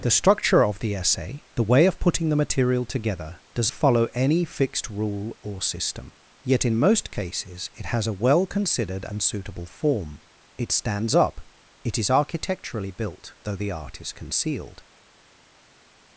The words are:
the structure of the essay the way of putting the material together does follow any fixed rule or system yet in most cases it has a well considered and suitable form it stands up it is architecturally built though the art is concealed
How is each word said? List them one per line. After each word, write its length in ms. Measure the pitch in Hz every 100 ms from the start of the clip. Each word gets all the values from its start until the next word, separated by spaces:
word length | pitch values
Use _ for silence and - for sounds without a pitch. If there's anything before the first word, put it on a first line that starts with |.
the 80 | 120
structure 560 | - - - - 175
of 140 | 107 104
the 160 | 110
essay 500 | 98 90 - 82 143 _
the 160 | - 104
way 160 | 123
of 140 | 175 -
putting 300 | 180 - 160
the 120 | 151
material 440 | 143 - 123 127
together 560 | 120 120 110 87 78 82 _
does 180 | - 113
follow 380 | - 147 117 117
any 320 | 123 135 165
fixed 460 | 175 - 135 - -
rule 460 | 104 107 101 107 -
or 220 | 104 98
system 520 | - - - - 127 - _ _
yet 220 | 123 127
in 160 | 123 113
most 320 | 156 220 -
cases 580 | - 90 - 95 90 -
it 120 | - -
has 220 | 117 110
a 100 | 95
well 260 | 120 151
considered 600 | 190 196 208 - 92 95
and 180 | 95 104
suitable 440 | - 104 95 90 85
form 560 | - 151 120 78 73 _ _ _ -
it 160 | 123
stands 420 | - 120 104 110
up 280 | 151 101 - - _ _ _
it 120 | 120 117
is 140 | 107
architecturally 800 | 131 143 165 - 185 - 113 98
built 460 | 95 104 80 - -
though 100 | 107
the 160 | 95 101
art 300 | 82 73 -
is 120 | -
concealed 680 | - 76 - 160 123 67 - - _ _ _ _ _ _ _ _ _ _ _ _